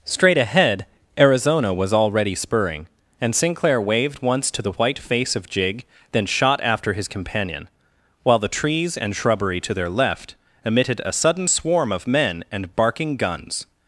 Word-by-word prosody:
Straight 185 -3 +4
ahead 115 -6 +3 0.3
Arizona 140 -4 +4
was 95 +3 -2
already 105 -2 +2
spurring, 90 -5 -2 0.3
and 115 -1 -1
Sinclair 165 -5 +2
waved 115 +7 -1
once 125 +1 +1
to - - -5
the 100 - -3
white 115 +7 0
face 125 +1 -1
of 90 - -7
Jig, 95 +6 -2 0.3
then 110 -4 0
shot 130 +9 +2
after 110 -2 0
his 105 -2 -5
companion, 90 -5 -6 0.5
while 120 -2 +5
the 105 - -2
trees 160 +7 -2
and 105 -2 -4
shrubbery 95 -5 0
to 110 - -3
their 90 -4 -4
left 90 - -2 0.3
emitted 125 +2 +1
a - - -4
sudden 175 +3 +2
swarm 170 - +2
of 90 -2 -5
men 125 - +1
and 95 -3 -8
barking 135 +6 0
guns. - - -4
115 Hz, 165 wpm, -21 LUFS, 100-135 Hz, 0.5 s, while